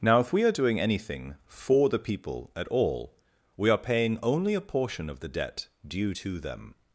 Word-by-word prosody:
Now, 115 +1 +8
if 125 +6 -1
we 200 +5 +4
are 230 - +6
doing 125 - +2
anything 70 -10 -2
for 140 +1 +4
the - - 0
people 95 - -7
at - - -5
all, - - 0 0.4
we 105 +4 +2
are 110 - +7
paying 115 -1 +1
only 170 - +2
a 195 - 0
portion 130 - -3
of 70 -3 -10
the - - -9
debt - - -5 0.2
due 100 +1 -3
to 95 0 -6
them. 80 - -11
115 Hz, 200 wpm, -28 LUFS, 95-135 Hz, 0.4 s, Now